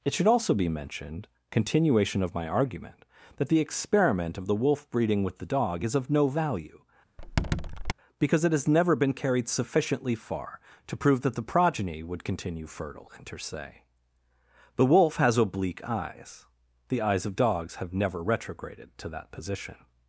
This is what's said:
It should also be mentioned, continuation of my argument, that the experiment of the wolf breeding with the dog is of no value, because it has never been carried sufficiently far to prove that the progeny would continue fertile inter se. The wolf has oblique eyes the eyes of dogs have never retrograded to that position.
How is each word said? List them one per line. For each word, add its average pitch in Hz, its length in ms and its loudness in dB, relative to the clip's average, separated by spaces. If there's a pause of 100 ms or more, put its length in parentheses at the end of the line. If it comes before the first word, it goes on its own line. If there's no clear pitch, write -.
It 143 100 0
should 175 140 2
also 233 260 4
be 95 160 2
mentioned, 76 580 -8 (240)
continuation 113 720 2
of 87 100 -4
my 85 140 -4
argument, 95 580 -4 (320)
that 143 120 -2
the 160 100 4
experiment 135 800 2
of 92 100 -8
the 104 80 2
wolf 139 340 0
breeding 107 340 2
with 92 140 -2
the 92 80 -12
dog 90 400 -2
is 113 100 -2
of 135 160 0
no 147 180 4
value, 131 560 -2 (1300)
because 151 260 2
it 165 80 4
has 151 160 2
never 165 260 6
been 135 180 2
carried 127 360 0
sufficiently 127 680 -2
far - 460 -8 (260)
to - 100 -8
prove 135 260 4
that 131 120 0
the 120 80 -6
progeny 107 600 0
would 85 220 -10
continue 82 420 -6
fertile - 520 -12
inter - 200 -14
se. - 460 -12 (920)
The 131 100 6
wolf 160 300 6
has 123 200 4
oblique 95 460 0
eyes - 640 -8 (420)
the 123 120 -2
eyes 104 260 0
of 98 80 -4
dogs 95 420 0
have 90 180 -8
never 95 280 0
retrograded - 760 -6
to - 100 -10
that 78 240 -10
position. - 440 -8 (320)